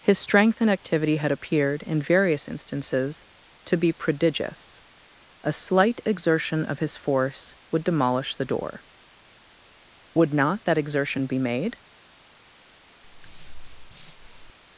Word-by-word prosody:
His 200 -1 +4
strength 205 +4 +4
and 225 - +5
activity 155 -5 +1
had 150 -1 -1
appeared, 145 -1 -1
in 155 -2 -2
various 170 0 +2
instances, 135 +1 -4 0.4
to 180 - +1
be 170 -1 +2
prodigious. 160 -1 -2 0.6
A 150 - -1
slight 190 +8 +2
exertion 160 -5 +1
of 145 -1 -5
his 155 -2 -2
force 135 -1 -2
would 160 -1 -1
demolish 130 -7 0
the - - -4
door. - - -5 1.3
Would 165 -2 +4
not 150 +8 +1
that 165 -2 +3
exertion 145 -3 -1
be 130 0 -2
made? 130 - -2
155 Hz, 115 wpm, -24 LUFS, 140-175 Hz, 1.3 s, and